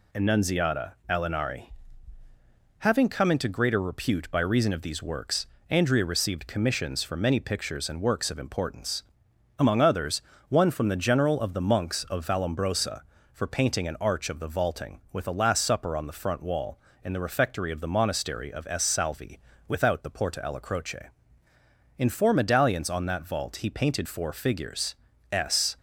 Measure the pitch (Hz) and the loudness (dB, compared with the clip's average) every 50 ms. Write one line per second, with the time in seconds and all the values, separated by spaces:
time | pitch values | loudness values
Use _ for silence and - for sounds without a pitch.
0 | _ _ _ 104 98 107 110 107 98 87 92 87 85 80 73 69 58 - - _ | _ _ _ 2 4 4 4 4 4 2 2 2 2 2 0 -2 -4 -8 -12 _
1 | _ - 90 87 85 85 80 78 76 64 67 67 - - - - - - - - | _ -2 0 0 0 0 0 -2 -2 -4 -4 -8 -12 -16 -18 -18 -18 -18 -18 -18
2 | - - - - - - - _ _ _ _ _ _ _ _ _ - 214 226 269 | -16 -18 -16 -18 -18 -20 -20 _ _ _ _ _ _ _ _ _ 0 2 4 6
3 | 262 - - - 196 180 165 139 - 110 92 - 120 123 113 101 92 90 82 - | 4 4 4 2 4 4 4 4 2 -2 0 2 2 4 4 2 0 0 -4 -2
4 | - - 104 80 76 - - 87 85 90 113 123 113 107 92 80 80 82 78 - | 0 0 0 0 0 0 0 0 2 4 4 4 4 2 0 0 -4 -6 -8 -6
5 | - 82 80 67 - - - - - - - _ _ _ - 175 180 131 131 117 | -6 -6 -6 -6 -4 -4 -4 -4 -4 -8 -16 _ _ _ 2 2 4 4 4 4
6 | 95 82 85 - - 107 92 80 - - - 104 107 131 127 - 87 69 65 - | 4 2 0 -2 0 -2 -4 -6 -8 -6 -2 0 0 2 2 0 -4 -4 -4 -6
7 | - - 82 85 104 127 135 113 - - 104 98 - - 80 71 - - 78 82 | -4 -4 -4 0 2 2 2 2 0 -2 -4 -4 -4 -6 -6 -6 -6 -6 -6 -2
8 | 95 120 113 - - - 76 76 65 - - - 92 - - - - - - - | 0 0 0 0 -2 -4 -4 -6 -10 -6 -4 -4 -4 -4 -6 -8 -8 -8 -8 -8
9 | - _ _ _ _ _ _ _ _ _ _ - 143 117 107 113 143 165 - 92 | -8 _ _ _ _ _ _ _ _ _ _ 2 4 4 6 6 6 6 4 2
10 | 76 76 - - _ - - - _ _ 131 156 185 180 - - 117 104 95 90 | -2 -2 -4 -6 _ -12 -20 -20 _ _ 4 4 4 4 4 2 2 2 2 2
11 | 87 113 123 135 143 151 151 135 117 98 87 95 90 98 117 104 87 87 - - | 2 4 4 4 4 2 2 0 -2 -2 -2 -2 2 4 4 4 2 -2 -6 -6
12 | - - 95 87 80 - 95 95 92 87 82 85 95 95 90 - - - - - | -4 -4 -6 -4 -2 0 0 0 0 0 0 0 0 0 0 -2 -2 -4 -6 -12
13 | - - _ _ _ _ _ - 104 85 - - 131 127 - 104 90 82 80 - | -14 -20 _ _ _ _ _ -6 -6 -2 0 0 0 2 2 0 -2 -4 -4 0
14 | 104 107 92 80 - - 82 78 82 78 78 92 90 87 - - - 52 - - | 0 0 0 0 -2 -6 -6 -6 -8 -4 -2 0 0 0 -2 -4 -12 -12 -12 -18
15 | - - - 95 - 95 87 95 110 113 101 - - - 117 - - 87 80 78 | -18 -8 -8 -6 -4 -4 -2 2 2 2 4 2 2 2 0 0 0 -4 -4 -4
16 | 78 71 - - - 98 87 76 78 90 87 78 65 50 - _ _ - _ _ | -4 -6 -10 -4 -4 -4 -4 -2 -4 -4 -4 -4 -4 -6 -10 _ _ -20 _ _
17 | - 98 92 92 90 - - - 131 - - - 92 80 80 78 82 82 90 107 | -6 -4 -4 -2 -4 -2 0 0 0 0 0 -6 -4 -4 -4 -4 -4 0 2 2
18 | 113 107 90 - - - 69 57 65 73 - 80 85 - 85 87 - - - - | 2 2 0 -2 -4 -4 -6 -6 -8 -10 -10 -10 -8 -6 -4 -2 -2 0 0 0
19 | 85 78 76 - 62 - - - _ - - - - - - - - 120 90 - | 0 -2 -2 -6 -12 -16 -16 -20 _ -20 -20 -20 -8 -6 -2 2 2 2 2 0
20 | - - - - 107 87 - - - 73 71 64 - - 98 87 - - - - | -4 -12 -4 -2 -2 -2 -2 -4 -6 -6 -6 -6 -6 -4 -4 -4 -4 -6 -10 -12
21 | - - _ _ _ _ - _ _ _ _ _ _ _ _ _ _ _ _ - | -14 -18 _ _ _ _ -20 _ _ _ _ _ _ _ _ _ _ _ _ 0
22 | 127 120 - - 202 226 226 156 110 98 120 127 143 127 95 82 78 87 87 90 | 0 0 2 4 4 6 6 4 4 6 6 6 6 6 4 0 -2 -2 -2 -2
23 | 90 90 92 87 82 - 87 76 69 60 - - - 104 - - 131 147 139 - | 0 -2 -2 -4 -4 -6 -4 -4 -4 -6 -8 -6 -6 -6 -2 0 -2 0 0 -2
24 | 87 - - 90 85 78 - - - 135 113 - 71 - - - - - - _ | -6 -6 -6 -6 -6 -6 -6 -2 -2 -2 -2 -2 -6 -8 -6 -6 -6 -6 -6 _
25 | _ _ _ _ _ _ - 95 78 - - - - - - _ | _ _ _ _ _ _ -2 -2 -2 0 0 0 0 -2 -2 _